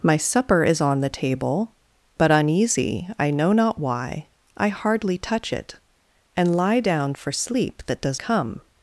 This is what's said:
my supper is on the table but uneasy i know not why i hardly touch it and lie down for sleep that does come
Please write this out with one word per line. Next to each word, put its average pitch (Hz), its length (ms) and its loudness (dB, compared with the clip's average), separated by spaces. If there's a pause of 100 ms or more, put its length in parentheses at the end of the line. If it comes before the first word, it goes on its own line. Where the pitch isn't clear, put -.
my 156 140 4
supper 190 460 2
is 156 180 2
on 139 200 2
the 139 80 0
table 131 640 -2 (440)
but 160 140 4
uneasy 156 760 2 (120)
i 147 120 0
know 156 220 2
not 226 260 2
why 127 480 -4 (280)
i 208 140 0
hardly 208 480 -2
touch - 340 -4
it - 240 -8 (640)
and 175 180 4
lie 196 240 2
down 156 380 0
for - 160 -8
sleep - 540 -4
that 127 160 -4
does 135 180 -4
come 139 440 -2 (200)